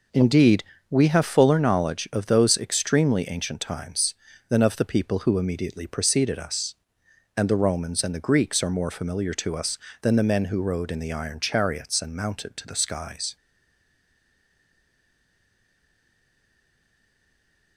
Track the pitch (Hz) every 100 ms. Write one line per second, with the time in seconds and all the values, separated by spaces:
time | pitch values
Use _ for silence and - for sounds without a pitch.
0 | _ 135 127 147 135 104 - - _ 131
1 | 156 165 - - 135 156 139 92 85 80
2 | - 110 98 113 117 - - - - 147
3 | 156 101 - 85 - 78 - 80 80 -
4 | - - _ - _ 117 113 - 117 107
5 | - 95 - 95 90 87 87 85 85 -
6 | - 139 127 71 - - - - _ _
7 | _ _ _ - 101 104 98 87 85 85
8 | 92 85 98 147 110 - 90 92 85 -
9 | 87 92 95 82 92 80 - - - -
10 | 120 113 107 101 95 101 95 87 87 82
11 | 80 80 80 78 - 117 98 76 - -
12 | 82 82 104 98 - - - 87 - 80
13 | 80 - - - _ _ _ _ _ _
14 | _ _ _ _ _ _ _ _ _ _
15 | _ _ _ _ _ _ _ _ _ _
16 | _ _ _ _ _ _ _ _ _ _
17 | _ _ _ _ _ _ _